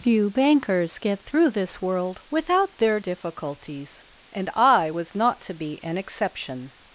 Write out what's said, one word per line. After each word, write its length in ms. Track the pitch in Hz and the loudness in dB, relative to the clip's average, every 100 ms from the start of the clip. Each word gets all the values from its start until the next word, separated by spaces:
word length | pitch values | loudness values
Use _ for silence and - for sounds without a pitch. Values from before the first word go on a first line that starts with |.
Few 300 | 240 220 208 | 4 2 2
bankers 640 | 202 277 294 - 180 170 - | 2 4 4 4 0 0 -2
get 240 | 208 202 | -2 -2
through 300 | - 302 330 | -2 2 2
this 280 | 208 185 - | 2 -4 -4
world 440 | 185 185 180 185 - | -2 0 -2 -6 -4
without 480 | 311 320 359 392 - | -4 2 2 2 2
their 200 | 220 214 | 2 2
difficulties, 1080 | 196 180 170 - 151 147 - 143 143 - - - - | -2 -6 -6 -6 -8 -8 -10 -10 -10 -16 -20 -20 -12
and 180 | 202 190 | -8 -4
I 360 | - 254 226 160 | 2 6 6 2
was 280 | 165 165 202 | -4 -6 0
not 240 | 240 - | 0 0
to 120 | - | -10
be 280 | 165 151 151 | -8 -8 -8
an 140 | 165 175 | -6 -6
exception. 760 | 196 - 196 - - 127 131 - - | -6 -2 -2 -2 -10 -10 -10 -16 -20